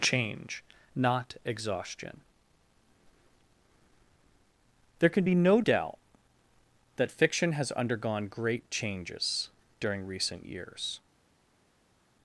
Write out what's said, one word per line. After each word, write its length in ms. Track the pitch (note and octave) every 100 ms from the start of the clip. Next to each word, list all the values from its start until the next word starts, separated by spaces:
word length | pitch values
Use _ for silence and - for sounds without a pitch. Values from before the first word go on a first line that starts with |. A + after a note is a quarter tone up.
"Change" 600 | - B2+ A2 - - - _ - _
not 400 | C3+ B2+ B2 B2 -
"Exhaustion" 760 | - G#2+ G#2+ F2+ - - - - _ _ _ _ _ _ _ _ _ _ _ _ _ _ _ _ _ _ _ _ _ _ _ _ _ _ _ _
There 100 | E3+
can 160 | G3+
be 120 | F#3
no 260 | F3+ F3 A3
doubt 400 | G#3+ G#2+ D#2 - _ _ _ _ _ _ _ _ _ -
that 140 | A#2+
fiction 400 | - D#3+ - F3
has 200 | D3 B2+
undergone 540 | - A#2+ A2+ A2+ G#2+ G#2
great 420 | - A2+ A#2 _
changes 800 | - G#2+ F#2+ E2+ - - - - _ _ _
during 260 | A2 G2
recent 380 | F#2+ F#2+ - F2+
years. 580 | - F#2 - - - - _ _ _ _ _ _ _ _ _ _ _ _